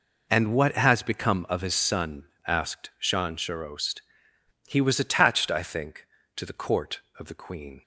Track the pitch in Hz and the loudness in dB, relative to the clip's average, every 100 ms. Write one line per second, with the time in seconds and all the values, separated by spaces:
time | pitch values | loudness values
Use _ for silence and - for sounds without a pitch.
0 | _ _ _ 113 110 120 139 - 131 120 | _ _ _ 2 4 4 2 4 4 4
1 | - 110 117 95 85 90 92 - - 98 | 2 0 2 2 0 -4 -2 -2 0 0
2 | 80 73 71 _ - 85 78 - - _ | -2 -6 -14 _ -2 0 -2 -10 -16 _
3 | - 98 87 80 - 85 76 73 - - | -2 0 -2 -4 -6 -6 -8 -8 -8 -8
4 | _ _ _ _ _ _ _ 139 135 131 | _ _ _ _ _ _ _ 2 2 2
5 | 135 - 147 - - 82 87 82 76 - | 0 4 4 4 0 -2 -2 -6 -8 -14
6 | _ _ _ - 90 - - 101 73 - | _ _ _ -12 -10 -8 0 0 0 -12
7 | _ - - - - 87 71 65 | _ -16 -14 -12 -10 -12 -12 -14